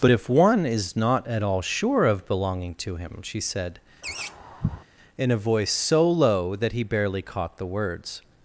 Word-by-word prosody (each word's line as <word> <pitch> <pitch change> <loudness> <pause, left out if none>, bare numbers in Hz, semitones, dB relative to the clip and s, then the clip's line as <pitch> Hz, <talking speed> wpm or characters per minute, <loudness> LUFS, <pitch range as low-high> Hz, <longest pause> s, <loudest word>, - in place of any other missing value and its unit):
"But 125 - +8
if 120 -3 +4
one 175 - +6
is 110 -6 -2
not 115 +3 +1
at 115 -3 -2
all 95 -2 0
sure 220 - +2
of 100 -3 +2
belonging 95 -3 -3
to 90 +1 -7
Him?" 100 +5 -11
she 110 +2 -7
said, 90 -4 -4 1.4
in 130 -1 0
a 120 - +4
voice 110 -2 0
so 160 +2 +4
low 100 - +3
that 115 +2 -1
he 120 +1 -2
barely 100 -3 -1
caught 85 -2 -7
the 95 - -7
words. 95 -1 -6
105 Hz, 180 wpm, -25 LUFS, 95-120 Hz, 1.4 s, But